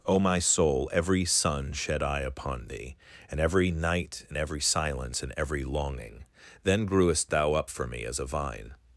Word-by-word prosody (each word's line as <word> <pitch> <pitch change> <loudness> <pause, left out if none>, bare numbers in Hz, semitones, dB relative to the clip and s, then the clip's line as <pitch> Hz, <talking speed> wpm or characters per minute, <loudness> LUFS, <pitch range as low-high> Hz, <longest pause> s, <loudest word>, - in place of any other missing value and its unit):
O 95 - +3
my 95 -2 +3
soul, 85 - +4
every 90 +2 +2
sun 75 -4 +2
shed - - -2
I 70 0 -1
upon 65 -1 -7
thee, - - -11 0.3
and 70 - -6
every 90 +3 +3
night 85 +1 -2
and 75 - -8
every 75 0 -4
silence 65 -5 +1
and - - -8
every 75 -2 -3
longing: 70 -1 -6 0.4
then 100 +3 +2
grewest 90 -4 +3
thou 75 -1 +2
up 80 -1 -1
for 65 - -6
me 60 +1 -8
as - - -4
a - - -5
vine. 70 -1 -7
75 Hz, 180 wpm, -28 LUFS, 70-85 Hz, 0.4 s, soul